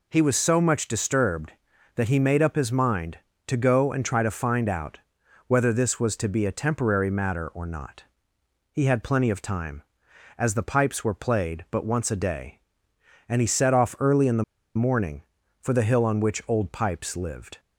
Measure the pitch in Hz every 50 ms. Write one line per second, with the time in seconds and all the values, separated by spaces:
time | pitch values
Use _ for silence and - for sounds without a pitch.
0 | _ _ - 160 156 143 123 - - - 165 170 170 165 151 - - - 117 107
1 | - - 139 135 127 101 85 80 78 - - _ _ _ _ _ _ _ _ -
2 | 117 107 143 139 135 135 143 147 156 151 - 156 135 113 123 131 131 123 110 90
3 | 82 85 80 - _ _ _ _ _ - 131 120 120 127 127 131 139 139 135 135
4 | 117 - 131 117 113 110 - - - 120 120 120 117 104 92 82 76 69 - -
5 | _ _ _ _ _ _ _ _ _ _ 123 127 120 123 107 120 127 120 - -
6 | 120 110 - - 117 104 92 113 104 98 - - - 151 156 - 131 110 101 98
7 | 98 98 98 101 98 95 90 85 82 73 _ 87 85 85 82 76 67 - - -
8 | - _ _ _ _ _ _ _ _ _ _ _ _ _ _ 156 143 135 127 113
9 | - - 139 131 127 117 101 - - - 101 87 82 78 71 71 _ _ _ _
10 | _ _ _ - - - - - 117 117 101 117 98 - - 139 139 139 - -
11 | - 113 98 _ - - 120 104 90 82 82 80 82 _ - 107 - 107 117 120
12 | 110 - 113 92 98 92 80 69 65 65 - _ _ _ _ _ _ _ _ _
13 | _ _ _ _ _ - 117 123 120 104 - - 139 131 131 127 123 - - -
14 | 139 139 143 143 139 131 117 113 107 _ _ _ _ _ _ 113 120 127 127 120
15 | 101 78 73 71 _ _ _ _ _ _ _ _ - - 127 123 110 104 127 120
16 | 117 113 107 107 107 110 101 - - - 117 110 101 87 - - 113 101 87 -
17 | - - - 87 92 82 67 62 57 - - - _ _ _